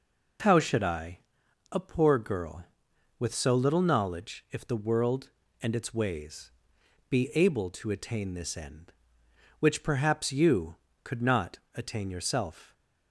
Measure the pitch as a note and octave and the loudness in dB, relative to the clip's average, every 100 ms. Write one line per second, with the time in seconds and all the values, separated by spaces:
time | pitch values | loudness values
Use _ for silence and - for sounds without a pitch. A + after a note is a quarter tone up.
0 | _ _ _ _ G#3+ E3+ - B2+ F#2+ E2 | _ _ _ _ 6 6 4 0 0 -4
1 | E2 F2 _ _ _ _ _ F#3+ - - | -8 -14 _ _ _ _ _ -6 -6 2
2 | D#3 C3+ G#2+ F#2+ D#2+ D2+ - _ _ _ | 4 4 0 -6 -6 -12 -18 _ _ _
3 | _ _ A#2+ - C3+ B2 C3+ E3 F3+ C3 | _ _ -4 0 2 4 4 2 4 2
4 | G2 F2 G#2 - _ - - A#2 G#2 A2+ | 0 -4 -10 -16 _ -12 -6 -4 0 2
5 | A#2+ B2+ - _ _ _ A#2 A2+ - A2+ | 2 -2 -8 _ _ _ -4 -4 -4 -2
6 | G#2+ D#2+ D2+ - - _ _ _ _ _ | -2 -4 -10 -16 -20 _ _ _ _ _
7 | _ B2+ B2 D#3 F#3+ C3 F2+ - A2 G2+ | _ 0 2 4 2 2 -6 -6 -4 -4
8 | - A2+ G2 F2+ E2 - D2 D2+ E2 _ | -4 -6 -4 -6 -8 -8 -10 -14 -20 _
9 | _ _ _ _ _ _ D#3 D3 - C#3 | _ _ _ _ _ _ 2 2 -2 0
10 | D3+ D3+ - C3+ E3 G#2+ D#2+ - _ _ | 2 0 -2 4 4 4 0 -14 _ _
11 | - A#2 A#2+ B2 F2 - _ - - A2+ | -10 -2 2 2 0 -12 _ -12 -8 -6
12 | G2 F2+ - C3 F2 - - _ _ _ | -6 -6 -4 -2 -4 -10 -20 _ _ _
13 | _ | _